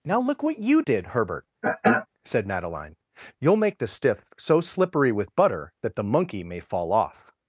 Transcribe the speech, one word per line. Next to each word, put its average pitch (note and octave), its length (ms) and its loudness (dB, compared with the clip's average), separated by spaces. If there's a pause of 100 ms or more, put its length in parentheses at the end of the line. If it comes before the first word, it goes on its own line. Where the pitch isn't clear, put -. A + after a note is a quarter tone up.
"Now F#3+ 160 0
look C4 220 -2
what D#4 160 -2
you C4+ 240 2
did, G#2 280 0
Herbert!" F2+ 380 -2 (760)
said A2 240 -2
Madeline. E2+ 480 -6 (460)
"You'll F3 160 4
make G#3+ 220 0
the A#2+ 100 -2
stiff - 480 -2
so E3 240 2
slippery E3+ 500 0
with G#2 240 -4
butter E2+ 460 0
that A2 160 -6
the G#2+ 80 -4
Monkey B2 400 -2
may F2 160 -10
fall F2 320 -4
off." - 400 -2 (160)